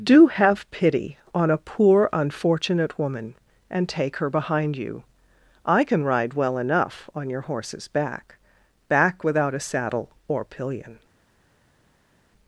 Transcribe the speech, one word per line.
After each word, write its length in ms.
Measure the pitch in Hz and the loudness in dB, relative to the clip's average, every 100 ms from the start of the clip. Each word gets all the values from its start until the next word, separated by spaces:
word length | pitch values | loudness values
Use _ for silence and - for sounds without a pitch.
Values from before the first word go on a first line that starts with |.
Do 240 | 214 285 311 | 8 8 8
have 420 | - 196 202 - | 6 2 2 -6
pity 480 | - 170 139 123 - _ | 0 0 0 -6 -14 _
on 200 | 170 160 | -2 0
a 80 | 156 | 0
poor 500 | - - 208 196 214 | -4 2 6 6 4
unfortunate 880 | 165 143 - 175 160 - 175 160 - | 0 -4 -2 0 0 0 -2 -2 -4
woman, 380 | 143 127 113 - _ _ _ | -6 -6 -10 -16 _ _ _
and 180 | - 180 | -4 -4
take 280 | - 139 | -4 -4
her 160 | - 143 | -4 -2
behind 480 | 151 - 156 151 139 | -2 -2 -2 -2 -4
you. 260 | 110 117 - _ _ _ _ _ | -8 -10 -16 _ _ _ _ _
I 180 | - 185 | 0 0
can 220 | 294 190 | 2 0
ride 300 | 143 123 120 | 2 0 -2
well 220 | 139 131 127 | -2 -2 -2
enough 520 | 123 170 127 - - | 0 0 -2 -8 -14
on 160 | 151 135 | -10 -8
your 120 | 131 | -8
horse's 480 | 135 127 - - - | -6 -8 -8 -16 -6
back 480 | 147 143 - - - _ _ _ _ _ | -4 -4 -8 -16 -20 _ _ _ _ _
back 380 | 143 175 185 | 2 2 0
without 320 | 160 151 143 135 | -2 0 -2 -4
a 40 | |
saddle 500 | - 139 117 120 - _ - | -6 -4 -4 -4 -6 _ -6
or 160 | 139 | -6
pillion." 560 | 107 - 131 123 120 113 _ _ _ _ _ _ _ _ _ _ _ _ _ _ | -6 -10 -8 -8 -12 -20 _ _ _ _ _ _ _ _ _ _ _ _ _ _